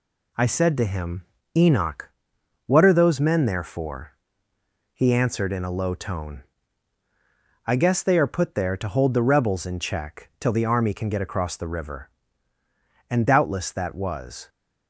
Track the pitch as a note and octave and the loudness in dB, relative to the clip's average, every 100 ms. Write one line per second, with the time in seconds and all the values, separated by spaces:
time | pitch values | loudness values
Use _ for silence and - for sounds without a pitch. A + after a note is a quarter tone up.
0 | _ _ _ - A#2+ - E3+ C3+ A2 F#2+ | _ _ _ -2 -2 2 2 2 -2 -2
1 | F2 F2+ - _ _ E3 E3+ A#2+ E2 - | -4 -6 -10 _ _ 4 6 4 2 -6
2 | - _ _ _ _ _ - C#3 F#3+ E3+ | -20 _ _ _ _ _ 2 6 6 6
3 | F3 C3+ D3+ E3 B2 F#2 E2+ - D#2 C2+ | 4 2 0 2 2 0 -4 -8 -8 -10
4 | D2 _ _ _ _ _ _ _ _ _ | -14 _ _ _ _ _ _ _ _ _
5 | B2+ A#2+ B2 - F#2+ F#2 F2+ F2+ F#2 F2+ | 2 2 0 -2 -4 -2 -4 -4 -4 -4
6 | - E2+ D2+ C#2+ _ _ _ _ _ _ | -6 -8 -8 -14 _ _ _ _ _ _
7 | _ _ _ _ _ _ - B2+ F3 F#3 | _ _ _ _ _ _ -4 2 2 0
8 | - F3 C#3+ - F3 - F#2 F#2+ G#2 C3 | 0 2 2 0 -4 -2 -2 -4 -2 0
9 | C3+ B2 A#2+ C#3+ A2+ F#2 F2+ F2+ - F2+ | 2 2 2 2 2 -4 -4 -8 -6 -6
10 | D2 - - _ A#2+ A2 A2+ A#2+ A2+ F#2+ | -8 -14 -20 _ -2 0 0 0 0 -2
11 | G#2+ G2 F#2+ G2+ F2 - E2+ E2+ D2 C#2 | -4 -4 -4 -4 -4 -6 -6 -6 -8 -12
12 | - _ _ _ _ _ _ _ _ _ | -14 _ _ _ _ _ _ _ _ _
13 | _ A#2+ A2+ C3+ F#2+ F#2+ - - F2+ E2 | _ 0 4 4 2 -4 -6 -6 -8 -6
14 | F#2+ D2 B1 - - _ _ _ | -6 -6 -12 -18 -20 _ _ _